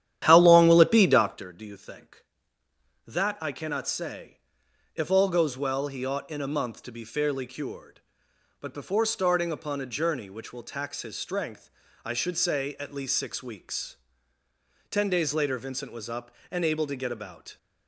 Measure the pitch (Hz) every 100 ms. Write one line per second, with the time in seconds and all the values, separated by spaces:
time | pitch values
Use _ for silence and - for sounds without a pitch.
0 | _ _ - 170 175 170 165 170 165 226
1 | 175 127 104 - 92 87 107 101 - 98
2 | - - _ _ _ _ _ _ _ _
3 | - 127 202 202 156 135 156 143 - -
4 | 160 101 82 _ _ _ _ _ _ -
5 | 156 190 196 170 156 127 135 135 143 135
6 | 127 139 - 147 139 151 123 - - 117
7 | 110 147 147 135 123 - 135 92 - _
8 | _ _ _ _ _ _ 139 147 123 202
9 | 220 - 185 175 170 147 151 139 127 117
10 | 165 143 101 101 - 123 113 139 143 -
11 | 117 - - 196 143 107 _ _ _ _
12 | 113 120 185 165 - 147 139 147 139 139
13 | 135 - 127 - 127 101 - - - -
14 | _ _ _ _ _ _ _ _ _ 202
15 | 208 180 156 151 143 127 131 127 - 117
16 | 104 117 - _ - 180 165 156 147 135
17 | 123 113 98 85 - - _ _